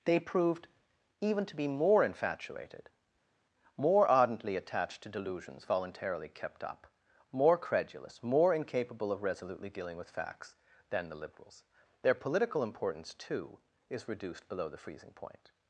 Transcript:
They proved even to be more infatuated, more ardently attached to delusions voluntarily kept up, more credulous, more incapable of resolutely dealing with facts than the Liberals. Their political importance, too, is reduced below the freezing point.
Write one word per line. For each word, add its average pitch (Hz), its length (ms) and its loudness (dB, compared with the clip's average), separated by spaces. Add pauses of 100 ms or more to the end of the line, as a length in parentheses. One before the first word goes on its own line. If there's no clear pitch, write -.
They 170 140 6
proved 170 480 2 (540)
even 208 240 2
to - 100 -12
be 147 120 0
more 160 360 6
infatuated, - 880 -4 (880)
more 180 300 6
ardently 117 480 4
attached 90 460 -4
to - 80 -14
delusions 92 560 -8
voluntarily 92 640 -4
kept - 340 -12
up, - 240 -12 (460)
more 147 240 6
credulous, 85 680 -4
more 151 300 4
incapable 120 580 -4
of 98 120 -4
resolutely 92 460 -4
dealing 87 280 -8
with 87 140 -12
facts - 440 -10 (340)
than 87 200 -4
the 78 100 -10
Liberals. - 460 -16 (360)
Their 127 140 4
political 160 480 -2
importance, 98 520 -6
too, 98 440 -8 (300)
is 120 180 -8
reduced 98 400 -8
below 87 220 -4
the 73 80 -10
freezing - 340 -14
point. - 400 -18 (200)